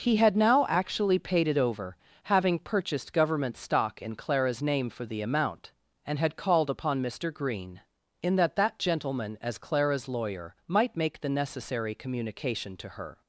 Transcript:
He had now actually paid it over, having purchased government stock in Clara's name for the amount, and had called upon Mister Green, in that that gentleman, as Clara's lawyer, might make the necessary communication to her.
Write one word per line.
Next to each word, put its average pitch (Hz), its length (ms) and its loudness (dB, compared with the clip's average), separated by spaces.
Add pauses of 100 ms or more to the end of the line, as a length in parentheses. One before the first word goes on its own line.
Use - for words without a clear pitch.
He 240 140 4
had 214 200 6
now 233 300 6
actually 190 540 0
paid 170 280 2
it 143 120 2
over, 107 360 0 (280)
having 185 340 2
purchased - 540 -4
government 151 460 2
stock 117 440 -2
in 110 140 -6
Clara's 131 460 0
name 139 280 0
for - 160 -8
the 110 140 -6
amount, 117 540 -2 (320)
and 147 120 -4
had 156 200 0
called 165 320 4
upon 139 320 -2
Mister 127 300 -4
Green, 98 500 -6 (420)
in 185 140 2
that 180 180 2
that 208 240 0
gentleman, 135 640 -2
as 117 160 -4
Clara's 147 500 0
lawyer, 104 480 -4 (140)
might 214 260 0
make 160 240 -2
the 139 160 -2
necessary 120 600 -4
communication 113 840 -6
to - 180 -14
her. 82 220 -10 (100)